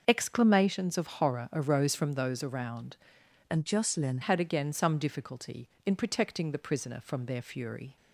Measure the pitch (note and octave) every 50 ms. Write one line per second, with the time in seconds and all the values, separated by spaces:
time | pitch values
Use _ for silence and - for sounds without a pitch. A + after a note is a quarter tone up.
0 | _ - A#3 - - - - - A#3+ A3 G3+ F#3+ F#3+ G3 - - F#3 F3 - F3
1 | D#3 - - - D#3+ C#3+ B2 A#2+ A#2+ - - D#3 C#3 C#3 D3 C#3 C#3+ C#3+ - -
2 | D#3 D3 C#3+ C3+ B2+ B2+ B2+ A#2+ D3+ C3 B2 C3 B2 A#2 A#2 A#2 A#2+ B2+ - _
3 | _ - _ _ _ _ _ _ _ _ - D#3+ D3+ - G#3 G#3 A3 - - F3
4 | D3 C3 B2+ B2+ - - F#3+ F3 F3 E3 - D3+ C#3+ D3 D3 - - E3 D#3 D3
5 | D3+ C#3+ - D3 - - B2+ B2 - - - A#2+ A#2+ _ _ _ _ G3+ G3 -
6 | A#3+ G3+ - - G#3+ - - - E3 D#3 C#3+ C#3+ - - D#3 C3+ - B2 A#2+ A#2+
7 | - - D3+ C3 B2 A#2 B2+ B2 - - - C3 B2 A2+ A2+ - - C3+ C3+ _
8 | _ _